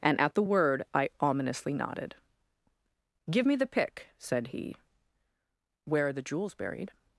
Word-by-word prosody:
And 150 -3 +4
at 145 +1 +4
the 210 - +4
word 180 -10 +4
I 135 0 +3
ominously 140 -1 0
nodded. - - -5 1.1
'Give 250 +10 +3
me 285 +1 +6
the 270 0 +2
pick,' 260 - -2
said 120 -2 -2
he. - - -8 1.1
'Where 150 -1 +2
are - - -1
the 135 -1 -6
jewels 165 +9 -4
buried? - - -7
145 Hz, 150 wpm, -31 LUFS, 135-200 Hz, 1.1 s, me